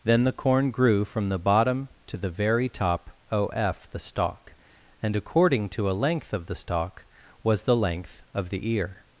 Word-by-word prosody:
Then 115 +2 +5
the 130 - +4
corn 135 0 +2
grew 110 -4 +4
from 105 -1 -3
the 95 - 0
bottom 115 +9 +3 0.2
to - - -7
the 95 - -3
very 110 +7 +1
top 85 -8 -2 0.2
o - - +2
f - - -3
the - - -7
stalk, - - -3 0.5
and 105 -1 0
according 120 - +3
to 100 +2 -1
a - - +1
length 145 - -1
of 90 -5 -3
the - - -5
stalk 85 +2 -4 0.4
was 110 -2 +2
the 125 +2 +5
length 90 -6 -2
of 95 -3 -3
the 95 +3 -4
ear. 95 -5 -3
105 Hz, 190 wpm, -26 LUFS, 95-125 Hz, 0.5 s, Then